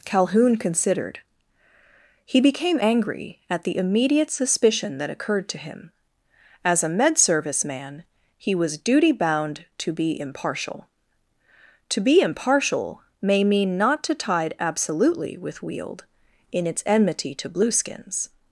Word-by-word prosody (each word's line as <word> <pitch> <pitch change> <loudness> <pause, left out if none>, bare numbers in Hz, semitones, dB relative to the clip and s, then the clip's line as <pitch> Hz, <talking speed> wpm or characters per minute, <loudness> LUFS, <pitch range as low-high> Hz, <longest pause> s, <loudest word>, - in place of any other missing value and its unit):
Calhoun 215 +6 +3
considered. 185 0 -1 1.1
He 260 - +3
became 300 +4 +2
angry 215 -3 -1
at 175 -1 -3
the 180 - -4
immediate 265 +12 +2
suspicion 225 - +2
that 145 +1 -5
occurred 200 -3 -4
to - - -5
him. - - -15 0.7
As 175 -1 +3
a 160 - -1
Med 280 - +2
Service 155 - +4
man, 140 +3 -10 0.3
he 200 - -3
was 165 -4 -2
duty 295 - +4
bound 155 - -2
to 170 - -4
be 160 -1 -3
impartial. 140 -2 -7 1.0
To 230 - 0
be 285 - +6
impartial 285 - 0 0.2
may 200 0 +3
mean 200 -2 +1
not 295 +9 +2
to 320 - 0
tide 170 - -2
absolutely 165 - -1
with - - -11
Weald - - -10 0.5
in 175 -1 -2
its 165 - -3
enmity 190 -10 +1
to - - -9
blueskins. 210 0 -1
195 Hz, 135 wpm, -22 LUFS, 165-245 Hz, 1.1 s, be